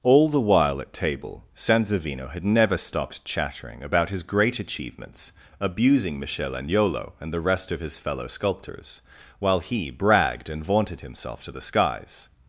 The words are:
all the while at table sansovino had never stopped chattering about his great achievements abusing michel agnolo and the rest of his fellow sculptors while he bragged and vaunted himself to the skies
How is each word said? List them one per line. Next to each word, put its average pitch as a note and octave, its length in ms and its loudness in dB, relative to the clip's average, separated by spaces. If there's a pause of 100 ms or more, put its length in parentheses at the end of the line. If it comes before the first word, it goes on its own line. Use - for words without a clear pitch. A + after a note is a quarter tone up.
all C#3+ 260 8
the C#3+ 120 0
while D#2 400 4
at - 120 -14
table B1+ 520 -4 (100)
sansovino E2 760 0
had E2 120 -8
never G#2 360 4
stopped - 480 -6
chattering B1+ 560 -6
about D#2+ 260 2
his F#2 140 -6
great G#2 360 0
achievements - 760 -10 (260)
abusing G2 580 2
michel C#2 340 -4
agnolo D2+ 680 0
and D#2 140 -6
the E2+ 60 -2
rest F#2 300 0
of E2+ 100 -4
his D#2+ 180 -6
fellow C2 280 -6
sculptors - 760 -6 (380)
while F#2+ 200 2
he E2+ 300 -4
bragged E2 580 2
and D#2 160 -6
vaunted F#2+ 380 0
himself A#1+ 420 -12
to - 80 -12
the B1+ 80 -12
skies - 680 -2 (180)